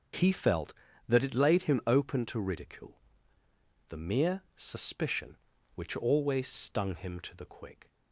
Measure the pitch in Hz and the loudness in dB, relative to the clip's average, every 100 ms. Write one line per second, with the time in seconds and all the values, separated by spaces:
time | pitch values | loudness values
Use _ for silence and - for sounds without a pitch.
0 | _ - 185 185 113 85 73 - - - | _ 2 2 4 2 2 -2 -12 -20 -20
1 | - 120 135 131 143 175 - 131 - 131 | 2 4 4 2 4 4 4 2 4 2
2 | 139 131 117 117 95 80 73 - - _ | 2 -4 -2 -2 -2 -4 -8 -14 -18 _
3 | _ _ _ _ _ _ _ _ _ 80 | _ _ _ _ _ _ _ _ _ -8
4 | 82 113 165 190 _ - - - - - | -2 0 0 -2 _ -12 -8 -6 -6 -4
5 | 160 - 62 - _ _ _ - 87 - | -4 -4 -8 -20 _ _ _ -10 -6 -2
6 | 117 147 143 135 127 - - 107 98 87 | 2 2 2 -2 -2 -6 -2 -2 -2 -4
7 | 92 87 - 85 - - 76 - - _ | -6 -8 -10 -14 -16 -14 -16 -18 -20 _
8 | _ | _